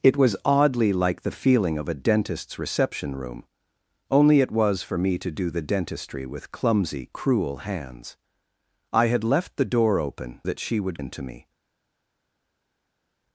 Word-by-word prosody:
It 135 +1 +7
was 130 -7 +5
oddly 135 -7 +4
like 90 -1 0
the - - -5
feeling 105 - +3
of 75 - -6
a 85 - -1
dentist's 105 +9 -1
reception 70 -2 -2
room; 60 -2 -9 0.7
only 145 +1 +7
it 130 - +1
was 105 -4 +1
for 90 - -5
me 90 0 0
to 90 - -5
do 85 +2 -4
the 85 +1 -3
dentistry 80 -6 -4
with 70 +2 -10
clumsy, 85 - -1
cruel 70 -1 0
hands. 65 -7 -9 0.7
I 115 +1 +4
had 120 -1 +1
left 140 +10 0
the 135 - +2
door 115 -5 +2
open 65 -4 -7
that - - -4
she 115 -3 -1
would 95 -6 -5
in 70 -4 -8
to - - -9
me. 65 -2 -11
95 Hz, 160 wpm, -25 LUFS, 70-115 Hz, 0.7 s, It